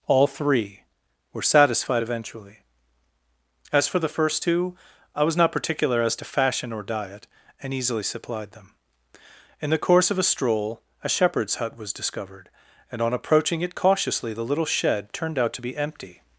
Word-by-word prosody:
All 135 +2 +6
three 135 -8 -1 0.5
were - - -8
satisfied 130 -4 +5
eventually. 115 -3 -7 1.1
As 145 -1 +4
for 180 - 0
the 160 -3 -1
first 155 0 0
two, 180 +1 0 0.4
I 150 - +2
was 160 +1 +1
not 170 -1 +4
particular 145 -7 0
as 115 0 +1
to - - -10
fashion 130 -3 0
or 110 -1 -6
diet, 105 -1 -7 0.4
and 135 -1 -7
easily 125 -4 -1
supplied 110 0 -6
them. 105 -2 -22 0.9
In 150 - -3
the 160 - +3
course 180 +3 +5
of 200 - -2
a 185 - +2
stroll 110 -5 +1 0.2
a - - -4
shepherd's 145 - +2
hut 115 -1 -6
was 105 -3 -5
discovered, 95 -1 -6 0.4
and 120 - -7
on 115 +1 +1
approaching 155 +5 +2
it 180 0 -3
cautiously 185 - +1
the 115 +1 -5
little 145 +6 -1
shed 105 -7 0
turned 160 -3 -4
out 120 -2 +1
to 125 - -7
be 125 +3 -7
empty. 145 - -7
125 Hz, 170 wpm, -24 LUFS, 110-155 Hz, 1.1 s, All